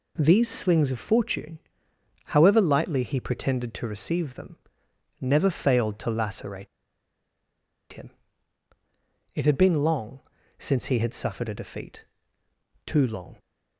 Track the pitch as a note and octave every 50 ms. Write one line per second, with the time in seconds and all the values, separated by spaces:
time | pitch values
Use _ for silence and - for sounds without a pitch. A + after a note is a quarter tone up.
0 | _ _ _ - D3 C#3+ F#3 A3+ A#3+ - - - - F#3 E3+ D#3+ D3+ C3 C3 A#2+
1 | - - G#3+ A#3+ A3+ - - - - - E3 - _ _ _ _ _ _ _ _
2 | _ _ _ _ _ - - D3 D#3 G3 G3+ A3+ G3+ D#3 C#3+ C3 - - D3 C3
3 | B2+ - - B2+ - - A#2+ - - C#3 C3 B2 B2 A#2 - - - A2 G#2+ -
4 | - - D#3+ F3+ E3+ C3+ - - - - - _ _ _ _ _ _ _ _ _
5 | _ _ _ _ B2 B2+ C#3 D3+ F3+ G3 - - - C#3 B2+ B2 A2+ G#2+ G#2 -
6 | - A#2+ A2 A2+ A2 G2+ - - - G#2+ G2 F#2+ G2+ _ _ _ _ _ _ _
7 | _ _ _ _ _ _ _ _ _ _ _ _ _ _ _ _ _ _ - -
8 | - - _ _ _ _ _ _ _ _ _ _ _ _ _ _ _ _ _ _
9 | _ _ _ _ _ _ _ - A#2+ D3 C#3+ - F#3 F#3+ E3+ D3 C#3+ D#3+ D#3+ B2+
10 | G#2+ A2 C3 C3+ _ _ _ _ _ _ _ _ - - C#3 B2 - - C3+ A2+
11 | A2 A2 - - - A#2 G2+ - A#2+ A2+ G#2 G#2 G#2 - - - - - - -
12 | - _ _ _ _ _ _ _ _ _ _ _ _ _ _ _ _ - - D3+
13 | C3+ A#2 A2 F#2+ F2+ - - - _ _ _ _ _ _ _